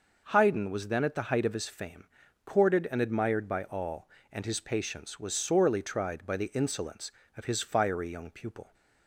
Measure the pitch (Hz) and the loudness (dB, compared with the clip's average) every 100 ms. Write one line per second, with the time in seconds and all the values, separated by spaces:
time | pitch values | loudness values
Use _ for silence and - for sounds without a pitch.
0 | _ _ - 208 214 127 98 101 101 117 | _ _ 2 6 6 4 -2 -4 -2 0
1 | 147 151 117 120 113 110 - - 90 80 | 0 -2 0 2 2 -2 -8 -10 -12 -12
2 | - _ _ _ - 196 196 180 170 123 | -20 _ _ _ 0 4 6 4 2 0
3 | 117 110 110 110 104 95 95 98 87 80 | 0 2 2 0 -2 -4 -4 -4 -4 -6
4 | _ - _ 110 101 110 - 110 - 80 | _ -20 _ -10 -6 -6 -2 -4 -4 -10
5 | 80 - 104 - - 175 175 104 - 117 | -14 -12 -6 -6 2 4 4 2 -2 -4
6 | 92 82 90 95 104 127 139 - 80 - | -4 -6 -4 -4 -2 -2 -2 -2 -6 -8
7 | - _ _ - - 113 - 117 104 87 | -16 _ _ -10 -4 -4 0 2 4 2
8 | 85 85 85 - 113 - - _ _ _ | -4 -8 -12 -12 -12 -12 -18 _ _ _